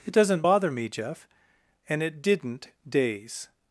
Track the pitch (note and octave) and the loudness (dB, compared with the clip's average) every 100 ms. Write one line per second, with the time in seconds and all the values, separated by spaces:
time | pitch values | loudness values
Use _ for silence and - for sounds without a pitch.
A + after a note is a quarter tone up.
0 | - A3 G3+ F#3 E3+ G3+ F#3 B2 A2+ - | 2 4 4 2 4 4 2 -2 -6 -6
1 | A2 E3 - _ _ _ _ _ - D3+ | -8 -10 -18 _ _ _ _ _ -6 -4
2 | D#3+ D3+ G3 G3+ B2 B2 - _ C3+ C#3 | -4 -2 0 0 0 -10 -14 _ -2 0
3 | B2 G#2 A2 - - _ _ | 0 -2 -10 -16 -16 _ _